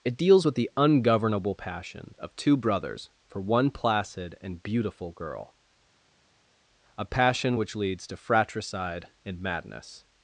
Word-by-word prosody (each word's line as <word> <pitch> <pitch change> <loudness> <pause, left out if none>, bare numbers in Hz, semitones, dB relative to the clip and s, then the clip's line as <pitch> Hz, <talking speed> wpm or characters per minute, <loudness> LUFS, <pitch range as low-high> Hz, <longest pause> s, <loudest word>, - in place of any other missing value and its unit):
It 125 0 -3
deals 190 +1 +7
with 150 - +2
the 120 -1 -1
ungovernable 115 - +3
passion - - -12
of - - -13
two 145 - +4
brothers 115 -8 -3 0.2
for 100 - -9
one 120 +8 +2
placid 105 -8 -2
and 90 -3 -11
beautiful 105 -5 -4
girl, - - -12 1.4
a - - -6
passion 125 -1 +2
which 110 -1 -3
leads 95 -4 -4
to - - -11
fratricide 105 -6 -2 0.2
and 95 -3 -10
madness. 85 -4 -8
110 Hz, 135 wpm, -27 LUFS, 95-125 Hz, 1.4 s, deals